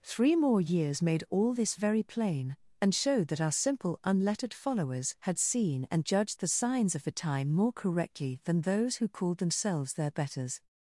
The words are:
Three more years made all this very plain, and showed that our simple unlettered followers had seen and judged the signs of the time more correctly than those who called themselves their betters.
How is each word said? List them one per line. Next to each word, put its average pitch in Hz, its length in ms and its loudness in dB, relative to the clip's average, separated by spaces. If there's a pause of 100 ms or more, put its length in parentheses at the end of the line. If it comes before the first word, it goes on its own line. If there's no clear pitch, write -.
Three 277 320 2
more 277 240 4
years 160 420 2
made 160 280 2
all 220 240 2
this 240 240 0
very 208 280 0
plain, 147 540 -2 (240)
and 196 140 4
showed 247 320 2
that 156 140 -2
our 156 100 2
simple 196 540 -2
unlettered 196 480 0
followers 139 680 -4
had 180 160 -2
seen 151 540 0
and 165 160 0
judged 208 360 0
the 180 60 -2
signs 240 480 0
of 143 80 -6
the - 80 -4
time 143 400 -2
more 208 220 2
correctly 165 720 -4
than 170 160 2
those 208 360 0
who 220 120 0
called 175 300 -2
themselves 165 560 -2
their 147 160 -2
betters. 135 500 -6 (240)